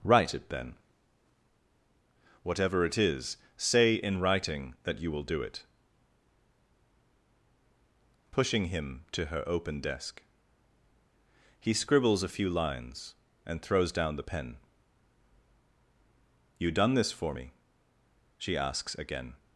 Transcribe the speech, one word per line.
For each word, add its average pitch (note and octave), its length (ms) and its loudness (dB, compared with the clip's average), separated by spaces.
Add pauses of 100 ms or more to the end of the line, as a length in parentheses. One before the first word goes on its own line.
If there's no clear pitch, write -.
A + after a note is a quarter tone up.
"Write G#2 300 6
it - 160 -8
then B1 260 -8 (1700)
whatever F2+ 420 2
it E2 120 -2
is. D#2 400 0 (180)
Say A#2 400 4
in G2 240 -2
writing F2 640 0
that - 160 -4
you E2 120 -2
will D2 120 -4
do D2 180 -4
it," - 240 -10 (2750)
pushing A#2 360 2
him D2+ 440 -6
to E2+ 140 -2
her D2+ 220 -4
open D#2+ 340 -2
desk. C#2+ 420 -8 (1400)
He A2+ 140 0
scribbles A2+ 500 4
a F#2 60 -4
few G2 200 -2
lines C#2 640 -4 (320)
and E2 160 -6
throws F2+ 300 2
down D#2+ 240 -2
the C#2+ 80 -8
pen. C2 360 -8 (2000)
"You E2+ 140 2
done G2+ 240 4
this A#2 160 2
for D2+ 240 -4
me?" B1+ 200 -12 (840)
she F2 200 -4
asks C#2 380 -4
again. B1+ 420 -8 (200)